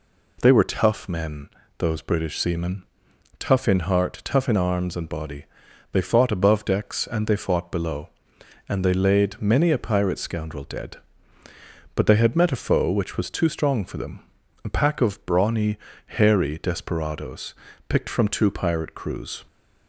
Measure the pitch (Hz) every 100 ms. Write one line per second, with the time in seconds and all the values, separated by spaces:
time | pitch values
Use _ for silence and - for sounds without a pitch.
0 | _ _ _ - 120 123 92 - 110 107
1 | - 85 80 76 71 _ _ _ 85 80
2 | - 85 80 - 90 85 87 95 - _
3 | _ _ _ _ - 135 - 95 82 90
4 | 87 - - 139 131 104 90 90 90 90
5 | 80 78 76 71 - _ - - _ 95
6 | - 117 127 95 101 107 - 98 - -
7 | - 110 107 101 - 87 - 87 82 76
8 | 78 _ _ _ - - - 98 92 92
9 | 95 101 101 - 104 127 170 135 - 104
10 | 101 - - 85 80 73 71 55 55 -
11 | _ _ _ _ - - - - - -
12 | - 107 117 156 175 135 - 80 76 101
13 | 92 - 90 - 165 - 147 127 92 71
14 | 60 - - _ _ _ 101 - 147 -
15 | 110 - - 87 107 113 107 104 - -
16 | _ - 107 104 73 80 - 82 - 82
17 | 78 76 71 69 - - - - _ 135
18 | - - 110 - 104 - 90 82 78 -
19 | 78 58 57 - - _ _ _